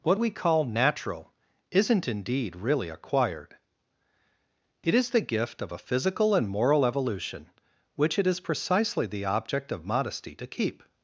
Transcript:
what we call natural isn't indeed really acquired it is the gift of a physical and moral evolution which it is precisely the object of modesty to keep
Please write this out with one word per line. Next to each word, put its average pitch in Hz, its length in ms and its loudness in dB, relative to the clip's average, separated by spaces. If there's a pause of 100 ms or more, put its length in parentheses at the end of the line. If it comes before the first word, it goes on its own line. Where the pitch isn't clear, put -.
what 190 160 2
we 233 120 0
call 160 340 2
natural 113 680 0 (380)
isn't 208 360 2
indeed 104 480 -4
really 104 340 -2
acquired 82 680 -2 (1300)
it 165 120 2
is 240 160 2
the 233 120 2
gift 113 400 -2
of 92 100 -6
a 87 60 -8
physical 190 560 0
and 131 140 2
moral 127 380 4
evolution 117 640 -4 (460)
which 151 220 0
it 185 80 2
is 180 140 2
precisely 180 680 0
the 98 200 -4
object - 460 -2
of 85 140 -6
modesty 110 480 -2
to 123 140 -10
keep - 360 -4 (200)